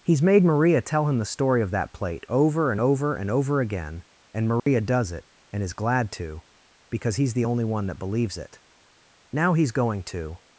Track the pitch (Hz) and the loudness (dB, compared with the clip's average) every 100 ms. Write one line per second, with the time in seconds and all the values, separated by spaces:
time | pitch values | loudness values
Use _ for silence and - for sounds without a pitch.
0 | - 156 180 202 175 151 165 147 - 156 | 2 2 6 6 6 4 4 2 2 0
1 | 147 131 104 - 135 123 101 98 - - | 0 0 -2 -2 2 2 2 -2 -4 -6
2 | 92 82 - 127 156 156 147 104 127 139 | -6 -6 -2 2 2 2 0 2 2 2
3 | 147 135 98 123 139 143 117 98 76 82 | 0 -2 -2 0 0 0 -2 -4 -6 -10
4 | - _ _ 107 113 117 143 127 104 123 | -14 _ _ -2 0 0 2 0 2 0
5 | 101 85 - _ _ 104 95 - 110 127 | 0 -6 -14 _ _ -6 -6 -4 0 0
6 | 110 - 82 78 _ _ _ _ _ 117 | -2 -6 -10 -10 _ _ _ _ _ -4
7 | 120 107 139 117 117 120 110 107 98 78 | -2 0 -2 0 0 0 0 -2 -4 -6
8 | 95 110 113 87 - - _ _ _ _ | -4 -2 -2 -6 -14 -18 _ _ _ _
9 | _ _ _ 147 175 165 143 131 120 104 | _ _ _ -2 2 2 2 2 0 -2
10 | - 90 78 85 _ | -6 -8 -8 -10 _